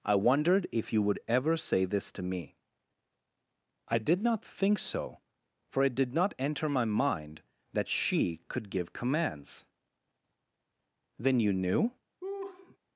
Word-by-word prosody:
I 105 - +4
wondered 150 - +4
if 115 - -2
you 110 -2 +3
would 100 0 +1
ever 130 +8 +3
say 95 -12 +2
this 100 +1 -2
to 90 - -6
me, 90 -1 -5 1.3
I 115 - +2
did 160 +11 +2
not 230 0 +1
think 205 +1 +1
so, - - -2 0.5
for 135 - +1
it 135 -2 +3
did 130 0 +1
not 180 +8 +2
enter 150 +3 -1
my 130 -4 +2
mind 80 - -1 0.3
that - - -1
she 85 -2 +2
could 105 - -5
give 90 -3 -3
commands." 130 - -2 1.5
"Then 130 +1 +3
you 105 -3 +3
knew?" 95 - +1
120 Hz, 140 wpm, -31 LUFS, 100-155 Hz, 1.5 s, I